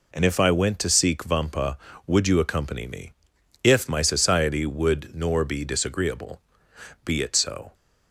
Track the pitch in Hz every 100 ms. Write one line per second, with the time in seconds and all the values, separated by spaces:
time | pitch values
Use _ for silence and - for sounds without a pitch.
0 | _ 78 90 90 92 87 101 104 90 -
1 | 90 82 82 82 78 76 69 65 - -
2 | - 95 95 90 76 80 71 64 60 50
3 | 50 _ _ _ _ _ 120 131 - 78
4 | 78 71 - 87 78 76 78 71 80 76
5 | - 80 82 82 76 71 69 69 - 78
6 | 85 64 - - _ _ _ - - -
7 | - 78 64 - - - - _ _ _
8 | _